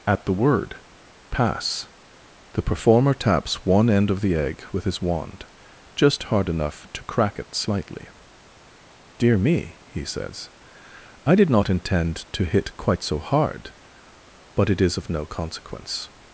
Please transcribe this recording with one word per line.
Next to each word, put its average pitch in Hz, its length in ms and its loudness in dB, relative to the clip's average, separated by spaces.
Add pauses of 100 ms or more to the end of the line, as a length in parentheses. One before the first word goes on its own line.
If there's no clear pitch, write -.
At 101 180 0
the 98 80 0
word, 117 440 0 (520)
"Pass," - 580 -2 (640)
the - 80 0
performer 120 520 4
taps - 520 -2
one 101 240 4
end 101 200 4
of 98 120 -2
the 98 140 2
egg 71 360 -4
with - 120 -4
his - 180 -4
wand, 87 440 -4 (500)
just - 280 2
hard 98 260 0
enough 78 440 -4
to - 100 -10
crack - 360 -2
it - 160 -12
slightly. - 540 -6 (1080)
Dear 117 200 4
me," 123 480 0
he - 180 -10
says;" - 460 -10 (760)
I 160 100 6
did 196 140 6
not 107 200 4
intend 85 640 0
to - 120 -2
hit - 320 0
quite - 260 -2
so - 160 -4
hard - 540 -2 (840)
but 104 140 2
it 95 120 2
is 90 160 2
of - 100 -8
no 76 180 -4
consequence.' - 840 -10 (240)